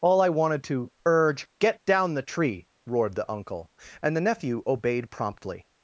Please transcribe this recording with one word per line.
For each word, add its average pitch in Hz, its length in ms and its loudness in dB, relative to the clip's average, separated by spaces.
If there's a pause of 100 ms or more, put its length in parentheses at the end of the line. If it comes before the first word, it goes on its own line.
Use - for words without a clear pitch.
"All 185 160 6
I 185 100 4
wanted 156 340 0
to 127 280 -6 (140)
urge" 160 400 2 (140)
"Get 214 240 2
down 190 300 2
the 139 80 -2
tree," 127 480 -4 (160)
roared 113 300 0
the 104 140 -4
uncle. 101 400 -8 (320)
And 151 140 0
the 160 80 0
nephew 135 420 -2
obeyed 120 460 -2
promptly. 101 560 -8 (160)